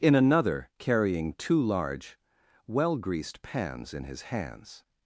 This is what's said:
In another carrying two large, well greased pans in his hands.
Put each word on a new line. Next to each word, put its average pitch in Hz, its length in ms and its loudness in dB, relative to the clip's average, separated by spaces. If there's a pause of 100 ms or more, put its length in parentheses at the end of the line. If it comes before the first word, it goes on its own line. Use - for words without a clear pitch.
In 151 140 6
another 131 640 4
carrying 95 540 0
two - 280 0
large, 82 560 -4 (480)
well 151 320 -2
greased 92 460 -6
pans 65 500 -8
in 71 120 -8
his 67 280 -12
hands. 67 500 -10 (220)